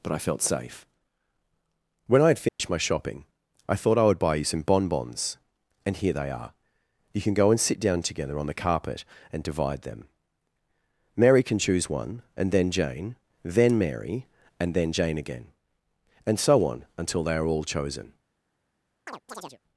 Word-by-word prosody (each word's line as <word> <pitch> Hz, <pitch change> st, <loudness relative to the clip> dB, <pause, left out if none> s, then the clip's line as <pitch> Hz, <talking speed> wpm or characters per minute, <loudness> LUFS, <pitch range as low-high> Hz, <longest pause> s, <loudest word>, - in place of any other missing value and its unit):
But -, -, -5 dB
I -, -, -2 dB
felt -, -, -4 dB
safe. -, -, -2 dB, 1.2 s
When 130 Hz, +5 st, +7 dB
I 165 Hz, -, +8 dB
had 150 Hz, -, +3 dB
finished -, -, -3 dB
my -, -, -1 dB
shopping, -, -, -3 dB, 0.4 s
I 100 Hz, -, +1 dB
thought 110 Hz, +3 st, +2 dB
I 110 Hz, -, +6 dB
would 100 Hz, -5 st, +4 dB
buy 80 Hz, -2 st, +2 dB
you 75 Hz, -, -2 dB
some 80 Hz, +2 st, -1 dB
bonbons, 90 Hz, -10 st, 0 dB, 0.5 s
and 100 Hz, -1 st, -2 dB
here 95 Hz, -4 st, -1 dB
they 70 Hz, -1 st, -5 dB
are. 65 Hz, -2 st, -10 dB, 0.6 s
You 105 Hz, -, -3 dB
can 105 Hz, -, 0 dB
go 100 Hz, +1 st, +5 dB
and 115 Hz, -, +4 dB
sit -, -, +2 dB
down 90 Hz, -6 st, +1 dB
together 75 Hz, -3 st, -5 dB
on 75 Hz, -, -5 dB
the 75 Hz, -, -5 dB
carpet -, -, -3 dB, 0.3 s
and 80 Hz, -1 st, -7 dB
divide 70 Hz, -1 st, -4 dB
them. -, -, -14 dB, 1.1 s
Mary 125 Hz, +3 st, +7 dB
can 110 Hz, -4 st, -1 dB
choose 90 Hz, -5 st, +1 dB
one, 120 Hz, +4 st, -6 dB
and 95 Hz, 0 st, -2 dB
then 90 Hz, -2 st, +3 dB
Jane; 95 Hz, -, -3 dB, 0.3 s
then 120 Hz, +7 st, +4 dB
Mary, 100 Hz, -, -3 dB, 0.3 s
and 85 Hz, -1 st, -2 dB
then 85 Hz, -3 st, 0 dB
Jane 80 Hz, -1 st, -1 dB
again; 60 Hz, -4 st, -10 dB, 0.8 s
and -, -, +1 dB
so -, -, +6 dB
on -, -, -5 dB
until 85 Hz, 0 st, -2 dB
they 80 Hz, 0 st, -1 dB
are 80 Hz, 0 st, -1 dB
all 80 Hz, -1 st, -1 dB
chosen." 70 Hz, -2 st, -6 dB
85 Hz, 170 wpm, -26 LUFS, 75-105 Hz, 1.2 s, I